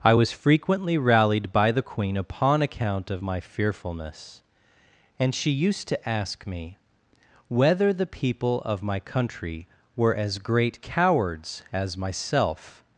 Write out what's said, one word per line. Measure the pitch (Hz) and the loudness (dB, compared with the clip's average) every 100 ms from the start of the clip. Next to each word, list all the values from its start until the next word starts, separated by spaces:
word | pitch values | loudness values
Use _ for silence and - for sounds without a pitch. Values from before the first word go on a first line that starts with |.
I | 113 | 6
was | 113 117 | 6 4
frequently | - 147 151 - 190 180 165 | 2 2 4 2 -2 0 0
rallied | 123 113 107 107 101 | 4 6 6 2 0
by | 104 110 | 2 2
the | 117 | 0
queen | - - 98 98 | -4 -4 -2 -2
upon | 92 - 135 151 | -4 -2 0 2
account | 147 - 110 98 92 | -2 -4 -4 -4 -4
of | 92 | -6
my | 95 92 | -4 -6
fearfulness; | - - 104 98 90 82 78 - - - _ _ _ _ _ _ _ _ | -6 -2 -2 -2 -8 -8 -10 -14 -20 -20 _ _ _ _ _ _ _ _
and | 131 | -2
she | - 156 | 0 -2
used | 139 185 196 - | 0 0 -2 -4
to | - 117 | -6 -2
ask | 110 95 - - | -4 -4 -8 -10
me | 90 82 95 _ _ _ _ _ _ _ | -8 -10 -14 _ _ _ _ _ _ _
whether | 120 139 180 202 | 2 4 4 2
the | 185 185 | 0 -4
people | - 131 117 120 123 | -2 -4 -2 -2 -2
of | - 104 | -2 -4
my | 101 98 | -2 -6
country | - 131 120 - 85 82 85 _ _ - | -4 -2 -2 -4 -8 -8 -12 _ _ 0
were | 113 | 0
as | 107 104 98 | 2 -4 -6
great | 95 117 120 - | 0 2 2 -2
cowards | - - 180 156 92 80 80 - - | -6 0 2 2 0 -4 -12 -16 -6
as | 95 98 90 | -4 -4 -4
myself? | 95 90 - 143 95 78 - - _ | -6 -6 -2 0 0 -2 -14 -20 _